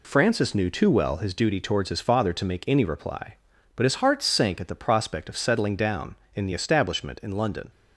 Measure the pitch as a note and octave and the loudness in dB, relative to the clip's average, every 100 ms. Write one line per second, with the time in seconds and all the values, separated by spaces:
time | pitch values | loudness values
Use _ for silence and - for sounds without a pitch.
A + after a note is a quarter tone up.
0 | - C#3 F#3+ - C3 G#2 F2+ - G#3 A#2 | 2 4 4 2 0 2 0 2 4 4
1 | C2+ D#2 G#2 F2+ A2 G2 - G2+ G2 F2 | 2 -2 -4 0 0 0 -2 -2 -2 -4
2 | - B2 F#2+ E2+ F#2+ F2+ - C#3 F#2+ D2 | 2 2 2 0 -4 -4 0 2 2 -2
3 | - - - - _ _ _ - B2+ - | -8 -10 -12 -18 _ _ _ 0 0 2
4 | C4 C#4+ - - A2+ E2+ F2 E2+ - A2 | 2 2 0 0 0 -2 -8 -6 2 2
5 | - D#2+ - - - A#2 G#2 G2+ G#2+ F#2+ | 0 -8 -8 -4 0 0 0 0 -2 -2
6 | C2+ - _ - F#2+ F2+ - D#3 C#3 - | -8 -14 _ -6 -4 -4 0 2 2 -2
7 | - - G#2+ G2 A2 F2+ - _ _ | -8 -10 -8 -4 -4 -4 -12 _ _